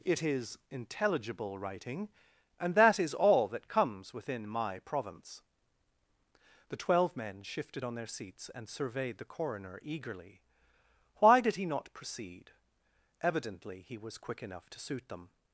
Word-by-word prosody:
"It 170 -2 +1
is 135 -8 -2
intelligible 120 - -3
writing, 120 - -7 0.5
and 175 0 -2
that 220 -1 +10
is 170 -5 0
all 200 +2 +6
that - - -8
comes 105 - +1
within 125 -6 -7
my 105 -3 -3
province." - - -7 1.3
The - - -7
twelve 180 -1 +3
men 100 -2 -8
shifted 135 +4 -7
on 120 -1 -5
their 115 -1 -7
seats 105 -3 -10
and 120 -5 -13
surveyed 130 -3 -4
the - - -11
Coroner 100 - -7
eagerly. 110 - -10 0.7
Why 225 +4 +10
did 220 -4 +1
he 190 0 -3
not 140 -5 -4
proceed? 90 -6 -11 0.7
Evidently 110 - -3
he 115 +5 -12
was 110 +1 -11
quick - - -9
enough - - -12
to - - -15
suit - - -7
them. 90 0 -13
120 Hz, 145 wpm, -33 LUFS, 100-170 Hz, 1.3 s, that